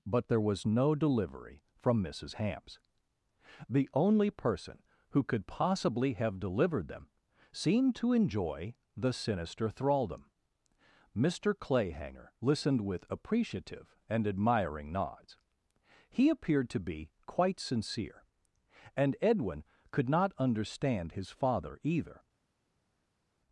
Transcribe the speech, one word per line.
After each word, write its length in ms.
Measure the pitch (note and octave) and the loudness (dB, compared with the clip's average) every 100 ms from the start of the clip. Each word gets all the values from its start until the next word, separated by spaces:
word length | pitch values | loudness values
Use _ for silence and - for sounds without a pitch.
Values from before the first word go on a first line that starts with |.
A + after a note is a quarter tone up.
But 220 | - A#2+ - | 0 -2 2
there 140 | A#2 | 2
was 240 | G#2 G2 | 2 2
no 300 | A2 A2+ C#3+ | 2 4 4
delivery 680 | D3+ D3+ B2 E2+ C2 A#1+ C#2+ _ _ | 4 4 2 0 -6 -16 -18 _ _
from 240 | B2+ A#2 | 2 2
Missus 320 | E2 - C#2+ | 0 -4 -10
Hamps. 460 | - G#2+ D2+ - - _ _ _ _ _ _ - - - | -4 -4 -4 -12 -20 _ _ _ _ _ _ -20 -20 -2
The 200 | B2+ C3+ | 0 2
only 360 | C3 F#3+ G#3+ G3+ | 2 4 4 4
person 520 | - B2 G2 - - _ _ _ | 0 0 0 -4 -16 _ _ _
who 140 | C#3+ | 0
could 240 | - A2+ - | 2 -2 -4
possibly 680 | - E3+ F#3+ E3+ A#2+ C#3 | -2 0 2 0 0 0
have 260 | A#2+ A2+ F#2+ | 0 -2 0
delivered 480 | F#2+ F#2+ F3+ C#3 C#2+ | -4 2 2 2 -4
them 220 | A#1+ - _ _ _ _ | -12 -16 _ _ _ _
seemed 440 | - D3+ A3 C4+ | -4 2 4 2
to 180 | A#3 A#3+ | 2 2
enjoy 600 | A#3+ F#3 G2+ E2+ C#2 F#2+ - _ | 4 2 2 -2 -4 -8 -10 _
the 180 | - B2+ | -2 -2
sinister 560 | B2 - F#2+ E2+ - A2 | 0 -2 -2 -4 -4 -4
thraldom. 600 | - C#3 C#3+ G#2+ C#2 - _ _ _ _ _ _ _ _ | -2 0 0 -2 -6 -16 _ _ _ _ _ _ _ _
Mister 400 | G2 D3 - G#3 | 0 0 2 -2
Clayhanger 800 | G3+ - B2+ F#2+ C#2+ C#2+ C2 - _ | -4 0 0 0 -6 -10 -12 -20 _
listened 420 | A#2 D3 D3+ C3+ | 0 2 2 0
with 240 | G2 F2 - | 0 -4 -6
appreciative 880 | F2+ - A3+ A3 F#2+ - - - _ _ | -10 -2 -2 -2 -6 -10 -16 -16 _ _
and 160 | A2+ | -2
admiring 680 | G#2 G2 A2 A#2+ E2+ D2+ D2 | 0 2 2 2 0 -4 -6
nods; 460 | F2+ D#2 - - - _ _ _ _ _ - _ | -4 -4 -8 -20 -20 _ _ _ _ _ -20 _
he 200 | - C#4 | 2 2
appeared 380 | D#4+ - D3 B2 | 2 2 2 2
to 80 | A2+ | -4
be 320 | F#2 D#2 D#2 _ - | -4 -8 -10 _ -6
quite 320 | - F#2 - | 0 0 -2
sincere. 640 | - A#2+ - - F#2+ - _ _ _ _ _ - - | -4 -4 -2 -6 -8 -12 _ _ _ _ _ -20 -10
And 200 | - C#3 C3+ | 0 0 2
Edwin 420 | G#3 A3 G2+ D2 - _ _ | 2 2 0 -6 -12 _ _
could 180 | - B2 | -2 2
not 240 | D#3+ G3 - | 2 0 0
understand 720 | C3 A2 G#2+ - C#3 G#2+ E2 | 0 0 -2 -2 -2 -2 -4
his 180 | - F2+ | -8 -10
father 500 | - C3 A2 D#2 D2 | -2 0 0 -4 -6
either. 400 | C#3+ E3 - - _ _ _ _ _ _ _ _ _ _ _ _ _ | -2 -2 -4 -14 _ _ _ _ _ _ _ _ _ _ _ _ _